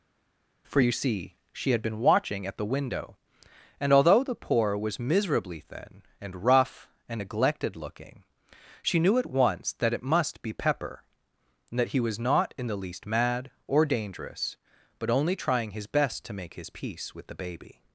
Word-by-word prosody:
For, 140 - +2
you 120 -3 +6
see, 110 -7 -2 0.2
she 130 - -1
had 115 -2 +1
been 110 0 -4
watching 100 -4 +3
at 95 - -6
the 105 - -3
window, 135 +3 -3 0.6
and 140 0 +1
although 170 - +8
the 250 -4 -4
poor 105 -3 +1
was 105 0 -3
miserably 140 - 0
thin, - - -15 0.2
and 95 -1 -9
rough, 130 +1 +4 0.2
and 115 -2 -6
neglected 100 -3 -1
looking, - - -13 0.6
she 170 - +3
knew 190 +8 +4
at 255 - +2
once 130 -1 +1
that 115 -1 0
it 120 - -3
must 160 +4 +1
be 110 - -5
Pepper, - - -2 0.7
and 120 - -4
that 120 - +2
he 135 - +1
was 115 -3 -1
not 125 +3 +2
in 125 - -3
the 105 -3 -3
least 95 0 -9
mad 120 +4 0 0.2
or 155 +3 +4
dangerous, 110 -9 -4 0.4
but - - -4
only 160 +7 +2
trying 120 - -1
his 105 0 -8
best 145 -1 +1
to 115 - -8
make 95 -4 -9
his - - -10
peace - - -8
with - - -12
the - - -12
baby. 90 -3 -10
120 Hz, 180 wpm, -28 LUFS, 105-140 Hz, 0.7 s, although